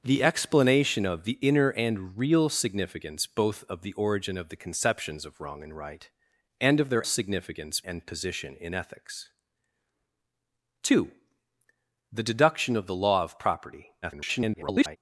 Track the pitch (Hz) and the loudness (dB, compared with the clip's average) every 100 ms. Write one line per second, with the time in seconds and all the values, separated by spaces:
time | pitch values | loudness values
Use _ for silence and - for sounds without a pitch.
0 | 127 135 143 - - 151 127 135 139 113 | 2 4 4 2 2 6 8 6 4 0
1 | 95 85 92 131 135 147 139 - 117 104 | 0 -2 -4 0 2 4 4 2 -2 -2
2 | 92 98 135 165 156 - 113 98 90 82 | -6 -4 2 4 4 0 -2 -2 -4 -6
3 | 78 76 - - 107 101 - 92 98 98 | -12 -6 -4 0 0 0 -10 -10 -8 -2
4 | 104 101 95 92 85 - - - 117 113 | 0 0 -2 -6 -8 -12 -8 0 0 0
5 | - 76 78 _ 73 73 76 78 73 73 | -6 -10 -12 _ -12 -12 -12 -12 -12 -14
6 | - _ _ _ _ _ 127 147 135 120 | -20 _ _ _ _ _ 2 4 2 0
7 | - - 98 95 - 80 78 - 92 85 | 0 -4 -2 -4 -4 -12 -6 -6 -6 -10
8 | - 85 92 85 71 67 85 90 85 - | -10 -8 -6 -6 -10 -12 -8 -8 -8 -16
9 | - - - _ _ _ _ _ _ _ | -16 -16 -16 _ _ _ _ _ _ _
10 | _ _ _ _ _ _ _ _ - 240 | _ _ _ _ _ _ _ _ 4 4
11 | 92 _ _ _ _ _ _ _ _ _ | 4 _ _ _ _ _ _ _ _ _
12 | _ 110 113 113 156 - - 113 92 90 | _ -6 -4 4 4 4 0 0 0 0
13 | 101 95 80 - 101 85 - - - _ | 4 4 2 -2 -2 -2 -8 -18 -20 _
14 | 85 71 - - 113 104 - 98 285 123 | -10 -8 -6 -2 0 -2 -2 2 0 0